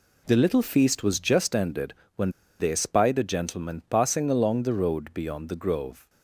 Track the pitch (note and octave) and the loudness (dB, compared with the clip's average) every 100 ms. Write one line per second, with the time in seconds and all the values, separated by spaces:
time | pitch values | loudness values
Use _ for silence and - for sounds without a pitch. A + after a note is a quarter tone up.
0 | _ _ - A#2 E3+ B3+ - C#3 C3+ - | _ _ 2 4 6 2 2 2 2 2
1 | G#2 F2+ - D#3+ - A2+ F2+ D2 C#2 - | -2 -2 2 0 2 -2 -2 -4 -8 -10
2 | _ - F#2+ - _ _ E2+ D#2+ - G#2+ | _ -4 -4 -4 _ _ -2 -2 0 2
3 | A2+ C3+ G#2 F2+ F2 F2+ E2+ E2 _ A2 | 2 2 -2 -4 -4 -6 -8 -10 _ 0
4 | B2+ D#3+ D3 C3 G#2+ A#2+ B2 A2 F2+ D#2 | 0 0 0 2 2 0 -2 0 0 -2
5 | D2+ - D#2 D2+ E2 F2 G2 D#2+ C2 B1+ | -6 -8 -8 -8 -8 -6 -2 -2 -4 -12
6 | _ _ | _ _